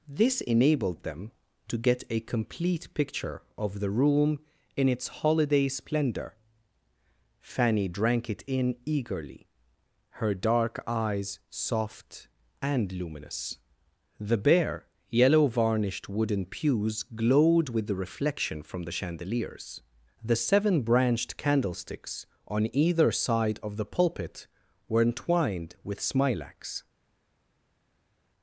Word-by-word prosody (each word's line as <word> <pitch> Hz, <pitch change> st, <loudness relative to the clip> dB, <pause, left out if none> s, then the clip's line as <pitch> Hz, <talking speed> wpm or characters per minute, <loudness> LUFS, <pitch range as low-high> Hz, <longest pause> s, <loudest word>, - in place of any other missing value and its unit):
This 225 Hz, -, +2 dB
enabled 120 Hz, -, +3 dB
them 90 Hz, +9 st, -8 dB, 0.4 s
to 115 Hz, -, -2 dB
get 125 Hz, +2 st, +2 dB
a 115 Hz, -1 st, 0 dB
complete 165 Hz, +10 st, -3 dB
picture 145 Hz, -3 st, -3 dB, 0.2 s
of 105 Hz, -1 st, -4 dB
the 100 Hz, -1 st, -1 dB
room 145 Hz, +6 st, +3 dB, 0.4 s
in 135 Hz, -1 st, +3 dB
its 125 Hz, 0 st, -1 dB
holiday 150 Hz, -3 st, +2 dB
splendor. 135 Hz, -1 st, -2 dB, 1.0 s
Fanny 110 Hz, -5 st, +1 dB
drank 115 Hz, +6 st, 0 dB
it 105 Hz, -, -5 dB
in 130 Hz, -2 st, 0 dB
eagerly, 120 Hz, -, -4 dB, 0.7 s
her 110 Hz, -2 st, 0 dB
dark 115 Hz, +4 st, 0 dB
eyes 105 Hz, -4 st, -2 dB
soft 110 Hz, -1 st, -4 dB, 0.3 s
and 130 Hz, -9 st, 0 dB
luminous. 80 Hz, -5 st, -6 dB, 0.6 s
The 105 Hz, +2 st, +1 dB
bare, 160 Hz, -, +3 dB, 0.2 s
yellow 135 Hz, +5 st, +6 dB
varnished 110 Hz, -5 st, 0 dB
wooden 105 Hz, -1 st, -1 dB
pews 110 Hz, -, -1 dB
glowed 140 Hz, +9 st, +4 dB
with 110 Hz, -3 st, -2 dB
the 100 Hz, -, -1 dB
reflection 95 Hz, -, -3 dB
from 90 Hz, +2 st, -8 dB
the 85 Hz, -, -7 dB
chandeliers. 90 Hz, +6 st, -5 dB, 0.4 s
The 115 Hz, +1 st, +2 dB
seven 195 Hz, -, +3 dB
branched 120 Hz, 0 st, +2 dB
candlesticks 140 Hz, -, -2 dB, 0.2 s
on 105 Hz, +2 st, -1 dB
either 160 Hz, +2 st, +4 dB
side 115 Hz, -3 st, +1 dB
of 105 Hz, -1 st, -6 dB
the 105 Hz, -, -2 dB
pulpit 175 Hz, +9 st, -2 dB, 0.4 s
were 115 Hz, +1 st, +3 dB
entwined 120 Hz, -, 0 dB
with 100 Hz, 0 st, -6 dB
smilax. 135 Hz, -2 st, -1 dB
115 Hz, 110 wpm, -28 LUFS, 105-140 Hz, 1.0 s, yellow